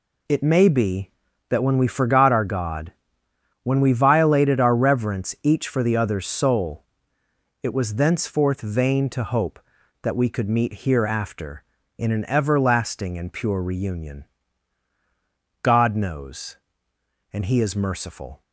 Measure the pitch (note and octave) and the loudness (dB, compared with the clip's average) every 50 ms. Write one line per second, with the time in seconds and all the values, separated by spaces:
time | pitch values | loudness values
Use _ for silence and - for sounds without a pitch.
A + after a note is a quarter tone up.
0 | _ _ _ _ _ - D3 C3+ - D3+ D#3+ F3 G3 G3 D3 B2+ A2 F#2+ F#2 F#2+ | _ _ _ _ _ -2 -2 0 2 2 4 6 6 6 4 4 2 0 -2 -4
1 | G2 _ _ _ _ _ _ _ _ _ B2+ G#2+ B2 C3+ C3+ C3 C3 A#2+ - - | -6 _ _ _ _ _ _ _ _ _ -2 0 0 2 2 2 2 0 0 -2
2 | C3 A#2 C3+ C3 C3+ C3+ B2+ A2+ G#2+ F#2 G2+ F#2 F2 E2 D#2+ D#2 D#2 E2 _ _ | 0 2 4 4 6 6 4 2 0 -2 -4 -4 -4 -4 -6 -6 -8 -12 _ _
3 | _ _ _ _ _ _ _ _ _ _ _ _ _ B2 C3+ C#3 C3+ C3+ B2+ A#2 | _ _ _ _ _ _ _ _ _ _ _ _ _ 0 2 2 4 2 4 4
4 | C3+ C3+ D3 D#3+ D#3+ D#3 D3+ C#3+ C#3+ C#3 C#3 B2+ B2+ A#2+ A#2+ A#2+ B2+ C#3 C#3 B2+ | 4 4 6 6 4 4 4 4 2 2 2 2 2 2 2 2 2 2 2 2
5 | A2 G#2+ G2 F#2+ F#2 - - _ - C#3+ D#3 D3+ - - - C3 A#2+ A#2 A2+ A2+ | 0 -4 -4 -6 -6 -10 -12 _ 0 0 0 0 -2 -6 -4 -2 0 2 2 0
6 | A#2 G#2 G#2+ F#2+ - - - - D3 C3+ B2+ G#2+ F2+ D#2 D2+ - _ _ _ _ | 0 0 -2 -4 -4 -6 -6 -2 0 0 0 0 -2 -4 -8 -12 _ _ _ _
7 | _ _ _ _ _ _ _ _ _ _ _ _ - B2 G#2+ C3 B2 G#2+ G#2 A2 | _ _ _ _ _ _ _ _ _ _ _ _ -8 -4 -2 -2 -4 -2 -2 0
8 | C#3+ D#3+ F3 D#3 - - - D3+ D3 C#3 C#3 - - G#2+ G#2 B2+ B2+ C3 C3+ C3+ | 0 2 0 0 -4 -4 -2 0 0 0 0 -2 -6 -4 -2 0 0 2 0 0
9 | C#3 B2+ - C3 A2+ - - A#2 F#2+ D#2+ _ - _ _ _ _ _ _ _ _ | -2 -2 -4 -6 -6 -2 -2 -2 -2 -4 _ -14 _ _ _ _ _ _ _ _
10 | - A#2 - A2+ B2 A#2+ - - A2 G2+ A2 A#2 A#2 A2 - - - C3+ C3 A#2+ | -6 -4 0 0 -2 -2 -2 -4 -4 -2 -2 -2 -2 -4 -6 -6 -2 0 2 2
11 | A2 G#2+ A2 G#2+ G2+ - - - D#2+ D2 D2 - _ _ _ _ _ _ _ - | 2 0 -2 -4 -4 -8 -10 -12 -12 -12 -12 -16 _ _ _ _ _ _ _ -4
12 | A#2 A2+ A2+ A2 G#2 - C3+ D3 C#3 D3 D3+ C#3+ C3 B2+ A#2+ A#2 G#2+ - - - | -2 -2 -2 -2 -2 0 -2 -2 0 2 0 2 4 2 2 2 0 -4 -8 -8
13 | G2+ F2+ F2+ E2+ F2 F2 - - - A2 G2 F#2+ F2+ F2+ F#2 F#2 G2 G2 F2+ E2+ | -8 -6 -6 -6 -8 -8 -8 -6 -4 -2 -2 -2 -2 -4 -4 -4 -4 -4 -6 -6
14 | D#2+ D2 C#2+ C#2+ D2 _ _ _ _ _ _ _ _ _ _ _ _ _ _ _ | -10 -10 -12 -14 -18 _ _ _ _ _ _ _ _ _ _ _ _ _ _ _
15 | _ _ _ _ _ _ _ _ _ _ _ _ - B2 A#2 A#2+ A#2+ A#2 G#2 G#2+ | _ _ _ _ _ _ _ _ _ _ _ _ 2 4 4 6 4 4 2 -2
16 | G#2 F#2 D#2+ C#2+ C#2 C2+ C2+ - - - - _ _ _ _ _ _ _ _ _ | -2 -2 -4 -8 -10 -12 -14 -14 -16 -18 -18 _ _ _ _ _ _ _ _ _
17 | _ _ _ _ _ _ - G2+ G2 F#2+ B2+ B2 A2+ G2+ F#2 G#2 G2+ F#2+ F2+ - | _ _ _ _ _ _ -8 -6 -2 0 0 0 0 0 -2 -4 -4 -4 -4 -6
18 | - E2 - - C#2+ B1 - - _ _ | -10 -14 -12 -14 -14 -14 -14 -20 _ _